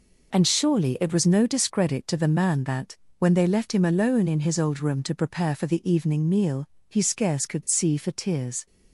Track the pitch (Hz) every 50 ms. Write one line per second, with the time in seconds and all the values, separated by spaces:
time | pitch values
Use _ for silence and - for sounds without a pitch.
0 | _ _ _ _ _ _ - 190 175 - - - - 302 294 220 156 131 127 -
1 | 180 170 165 170 - 175 180 202 233 240 277 262 - - - 208 185 156 135 131
2 | - - - 156 165 151 156 170 185 190 156 139 131 131 131 131 - _ - _
3 | - - - _ 180 175 175 180 175 175 196 220 226 - - 196 180 170 170 185
4 | 214 247 262 240 190 165 160 156 147 170 160 170 160 151 147 139 147 147 143 135
5 | 135 - 160 - 165 151 - 170 180 160 147 - - 143 170 165 - 185 175 165
6 | - 160 151 151 156 160 190 208 202 165 135 135 147 _ - - _ _ - 214
7 | 180 - - - 233 175 151 139 - - - 156 - - - - - 165 151 147
8 | - 185 - - - 202 175 139 127 123 120 - - _ _ _ _ _